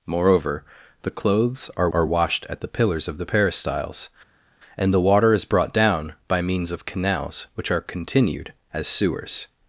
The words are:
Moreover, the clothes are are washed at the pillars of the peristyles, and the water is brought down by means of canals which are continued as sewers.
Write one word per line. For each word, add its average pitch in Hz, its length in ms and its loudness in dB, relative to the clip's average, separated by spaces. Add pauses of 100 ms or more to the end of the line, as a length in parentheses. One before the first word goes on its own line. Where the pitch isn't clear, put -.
Moreover, 87 580 2 (400)
the - 80 -4
clothes 113 640 0
are 90 160 2
are 82 140 2
washed 85 440 0
at - 120 -10
the - 60 -6
pillars 90 420 -2
of 76 80 -8
the 87 80 -6
peristyles, 85 840 -2 (680)
and 95 160 0
the 95 80 4
water 101 320 6
is 101 120 2
brought 85 280 2
down 87 420 0 (120)
by 90 160 0
means 90 280 -2
of 85 140 -8
canals 92 720 -4
which - 160 -6
are 85 100 0
continued 92 720 -2 (200)
as 80 160 -4
sewers. - 580 0 (220)